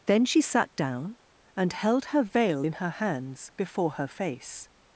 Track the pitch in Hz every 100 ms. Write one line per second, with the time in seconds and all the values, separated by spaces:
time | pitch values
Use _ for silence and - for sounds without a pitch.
0 | - 208 247 320 - 240 - - 139 123
1 | 165 233 _ _ _ - 185 - 214 254
2 | - 294 214 240 220 143 151 156 180 -
3 | 214 135 131 131 - - 190 - 170 139
4 | 139 - 185 123 - - - _ _